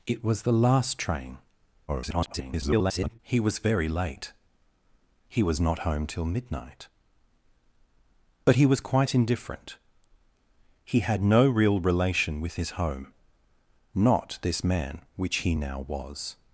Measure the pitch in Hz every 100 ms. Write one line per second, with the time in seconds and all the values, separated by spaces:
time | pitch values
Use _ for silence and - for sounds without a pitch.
0 | - 123 110 110 127 113 123 131 127 -
1 | - 76 64 65 _ _ _ _ - 69
2 | 62 - - - 65 80 69 110 95 -
3 | 73 - - 123 107 - - 107 80 82
4 | 90 67 - _ _ _ _ _ _ _
5 | _ _ _ - 90 76 82 82 - 76
6 | 76 - 82 90 62 67 62 - - _
7 | _ _ _ _ _ _ _ _ _ _
8 | _ _ _ _ - 127 139 135 - 131
9 | 135 127 113 120 - - - - _ _
10 | _ _ _ _ _ _ _ _ - 120
11 | 107 101 101 110 135 113 107 101 90 87
12 | 92 90 - 76 85 - 82 - 82 67
13 | 67 _ _ _ _ _ _ _ _ 95
14 | 113 98 - - 90 82 92 92 69 -
15 | _ - 92 - 90 78 69 67 67 71
16 | 67 73 - - _